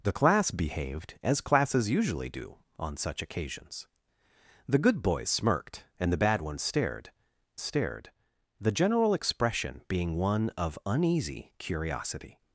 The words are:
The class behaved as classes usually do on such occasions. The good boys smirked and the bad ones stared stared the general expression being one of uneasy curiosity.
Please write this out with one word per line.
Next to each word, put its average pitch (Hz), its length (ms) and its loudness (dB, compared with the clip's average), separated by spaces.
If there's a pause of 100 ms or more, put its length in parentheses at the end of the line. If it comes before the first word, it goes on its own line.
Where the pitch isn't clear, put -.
The 101 80 2
class 185 400 4
behaved 76 680 -4
as 139 200 0
classes 135 480 2
usually 110 400 0
do 62 280 -10 (220)
on 76 180 -4
such - 240 -4
occasions. - 680 -8 (800)
The - 120 4
good 208 220 4
boys 73 280 0
smirked - 560 0 (140)
and 90 120 2
the 87 60 2
bad 104 240 2
ones 76 200 -6
stared 73 500 -4 (500)
stared 85 500 -4 (520)
the 107 80 4
general 214 440 2
expression - 760 -2
being 87 260 0
one 104 360 2
of 82 340 -4
uneasy 120 720 0
curiosity. - 840 -6 (140)